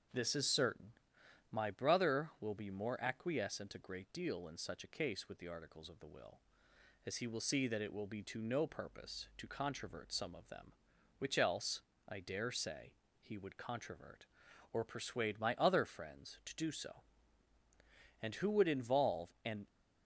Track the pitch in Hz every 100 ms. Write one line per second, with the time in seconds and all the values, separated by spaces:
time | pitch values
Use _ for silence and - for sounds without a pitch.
0 | _ 127 113 147 135 165 123 - 101 -
1 | _ _ - - _ 110 107 95 131 185
2 | 175 135 156 - 107 104 104 95 110 127
3 | 123 - 175 143 98 - 98 95 - 92
4 | - 170 175 90 85 80 - 92 - -
5 | 151 95 - 92 85 85 78 78 80 82
6 | 78 76 55 - _ _ _ - - _
7 | - - 120 113 - 143 131 110 104 101
8 | 101 107 98 113 113 131 156 - 90 -
9 | - - - - - - 143 131 101 85
10 | - - 92 85 - - - - _ _
11 | _ _ - - 107 92 - - _ _
12 | - 104 90 98 120 - - 71 60 _
13 | _ _ - 104 95 - - 117 - 78
14 | - - - _ - - - 113 113 120
15 | - 123 107 104 110 - 165 180 107 -
16 | 80 69 - - - - 160 - - -
17 | - _ _ _ _ _ _ _ - -
18 | - _ 113 - 196 208 175 139 113 135
19 | 127 85 85 - 117 107 98 _ _ _